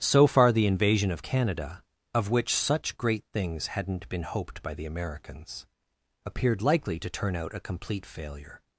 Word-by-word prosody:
So 140 +1 +8
far 125 -4 +7
the 110 -1 +4
invasion 100 0 +3
of 85 - -7
Canada, 90 - -2 0.3
of 115 -4 +1
which 120 0 +2
such 150 +2 +1
great 110 -3 -1
things 85 -7 -3
hadn't 95 -1 -5
been 90 -2 -4
hoped - - -7
by - - -7
the 80 - -9
Americans, 80 -1 -9 0.6
appeared 115 -5 -1
likely 140 - +1
to - - -6
turn 100 -4 -3
out 80 -1 -6
a - - -7
complete 95 +2 -7
failure. 70 -2 -12
100 Hz, 170 wpm, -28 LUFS, 85-115 Hz, 0.6 s, So